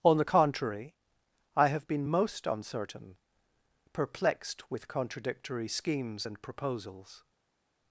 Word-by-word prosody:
On 165 -3 +9
the 150 - +4
contrary, 140 - +3 0.6
I 145 0 +9
have 150 +1 -2
been 145 -2 -1
most 185 +8 +1
uncertain, 100 -3 -5 0.8
perplexed - - -1
with - - -6
contradictory 115 -3 -4
schemes 115 -4 -1
and 105 -3 -7
proposals. 105 -9 -7
135 Hz, 105 wpm, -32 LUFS, 105-155 Hz, 0.8 s, On